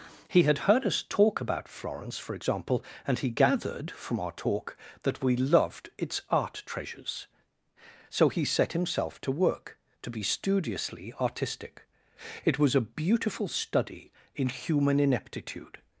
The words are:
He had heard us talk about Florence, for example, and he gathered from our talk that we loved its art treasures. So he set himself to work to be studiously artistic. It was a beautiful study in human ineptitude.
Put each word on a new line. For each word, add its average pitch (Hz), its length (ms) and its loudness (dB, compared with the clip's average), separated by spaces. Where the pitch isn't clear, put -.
He 175 160 6
had 147 160 4
heard 240 260 4
us - 180 -2
talk - 380 4
about 95 260 -2
Florence, 85 500 -8
for - 160 -8
example, 110 500 0
and 127 140 0
he 131 100 -2
gathered 151 640 2
from - 280 -4
our 90 120 -2
talk - 460 -4
that 139 180 -2
we 127 140 2
loved 131 640 2
its - 320 -4
art - 360 0
treasures. - 600 -10
So 151 200 6
he 165 160 0
set - 280 2
himself 123 480 -2
to 135 100 -2
work 160 460 0
to - 60 -8
be 113 140 -6
studiously 123 960 -2
artistic. - 680 -4
It 139 120 2
was 139 180 4
a 135 60 6
beautiful 196 680 0
study - 640 -2
in 131 140 0
human 143 500 2
ineptitude. - 840 -2